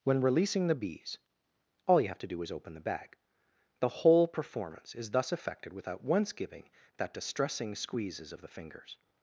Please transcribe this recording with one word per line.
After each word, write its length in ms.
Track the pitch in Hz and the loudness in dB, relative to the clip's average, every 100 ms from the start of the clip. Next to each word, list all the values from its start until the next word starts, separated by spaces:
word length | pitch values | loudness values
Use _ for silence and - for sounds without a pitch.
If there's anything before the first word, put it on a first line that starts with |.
When 180 | - 135 | 4 4
releasing 460 | 131 135 196 190 180 | 4 4 2 0 0
the 80 | |
Bees, 440 | 143 98 73 - - _ _ _ _ _ _ | 0 -2 -8 -14 -16 _ _ _ _ _ _
all 160 | - 175 | 4 6
you 60 | 101 | 6
have 100 | 92 | -4
to 80 | 92 | -6
do 140 | 87 | -4
is 100 | 85 | -4
open 220 | 85 - | -6 -8
the 60 | 80 | -8
bag. 380 | 104 90 - - _ _ _ _ _ _ | -4 -6 -8 -20 _ _ _ _ _ _
The 60 | 123 | -4
whole 380 | - 165 170 170 | 4 8 8 6
performance 680 | - 143 120 87 80 - | 0 -6 -6 -6 -10 -14
is 160 | 117 110 | -12 -2
thus 200 | 123 127 | 0 0
effected 420 | 175 - - - | -4 -6 -8 -12
without 300 | 95 92 90 | -10 -8 -8
once 280 | 117 185 202 | 0 0 0
giving 380 | - 85 82 - _ _ - | -4 -8 -8 -18 _ _ -6
that 160 | 92 | -6
distressing 640 | - - - 139 - 110 | -4 -8 -2 -2 -2 -6
squeezes 580 | 101 - 123 101 82 78 | -6 -6 -4 -4 -6 -12
of 100 | 82 | -14
the 80 | - | -14
fingers. 480 | - 80 - - - _ _ | -14 -14 -16 -18 -20 _ _